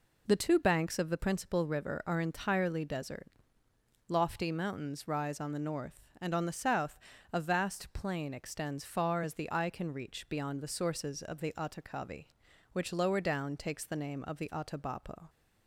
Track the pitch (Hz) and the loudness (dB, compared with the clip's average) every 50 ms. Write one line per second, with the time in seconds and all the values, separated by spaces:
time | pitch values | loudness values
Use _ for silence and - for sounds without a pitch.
0 | _ _ _ _ _ - 208 196 - - 339 339 - 190 175 160 160 170 - - | _ _ _ _ _ 4 4 6 8 6 6 8 8 6 6 6 4 2 2 0
1 | 175 160 170 - - 190 190 175 - - - 175 165 151 151 147 143 - 143 151 | 2 2 0 0 2 2 2 0 0 2 2 2 4 4 0 0 0 -2 -4 -4
2 | - 180 170 165 165 165 - - - 208 196 190 185 175 165 160 156 147 147 131 | -2 0 0 2 2 0 -2 -2 0 2 4 4 4 2 2 -2 -2 -2 -4 -6
3 | - - - - - - _ - _ _ _ _ _ _ _ _ _ _ _ _ | -4 -6 -10 -10 -10 -16 _ -20 _ _ _ _ _ _ _ _ _ _ _ _
4 | _ - 170 170 170 170 - - 180 165 160 160 180 202 - - 151 143 139 - | _ 0 4 4 4 4 2 -2 -2 0 0 0 0 0 -2 -2 -4 -4 -6 -6
5 | - - 151 147 147 147 147 - 151 147 147 147 151 156 156 139 127 - - - | -4 -2 0 0 0 -2 -2 -2 -4 -2 -2 -2 0 0 -2 -2 -4 -6 -12 -16
6 | - - - - 180 175 165 170 170 170 165 - - 262 247 180 147 151 - - | -20 -20 -12 -6 -2 0 2 2 2 0 -2 0 2 4 4 4 2 0 -4 -14
7 | - - - - - - - 175 156 160 180 180 196 196 - - - - _ - | -20 -20 -20 -20 -12 -2 -2 -2 2 4 2 4 2 0 -2 -6 -12 -8 _ -4
8 | - 196 180 165 151 139 131 123 - - - - 156 147 143 143 - - - 185 | -2 -2 -2 -2 -2 -4 -6 -8 -10 -10 -6 -4 -2 -2 -2 -4 -6 -4 0 2
9 | 170 170 170 170 165 156 - - 151 - - 165 170 175 - - 180 160 139 135 | 2 4 2 2 0 -2 -2 -4 -4 -2 0 0 0 0 -2 -2 -4 -4 -2 -4
10 | 123 - - - - _ 156 147 143 139 143 139 147 147 - - 180 170 156 - | -8 -8 -10 -12 -6 _ -2 -2 0 -2 -2 -4 -4 -6 -2 0 0 0 0 0
11 | - 143 139 160 - - 160 151 165 156 - - 156 151 - 165 - - - 139 | -4 -4 -6 -6 -6 -8 -6 -4 -4 -4 -2 -2 -4 -4 -6 -10 -12 -8 -6 -6
12 | - - - - - _ _ _ _ - - - _ _ - 180 175 - 180 170 | -6 -6 -8 -12 -12 _ _ _ _ -20 -20 -20 _ _ -4 -2 -2 0 0 2
13 | 175 190 196 196 175 175 151 139 139 143 147 - - 165 151 - - - 160 151 | 4 4 4 4 2 2 0 2 0 -2 -4 -4 -4 -4 -4 -4 -4 -4 -4 -2
14 | 147 143 143 139 127 - 151 - 160 - - 156 151 - - 143 143 135 127 - | -2 -4 -4 -6 -4 -6 -4 -6 -6 -4 -4 -6 -4 -4 -6 -6 -4 -6 -6 -6
15 | _ - - - 170 160 _ _ _ _ _ _ _ | _ -12 -12 -12 -14 -20 _ _ _ _ _ _ _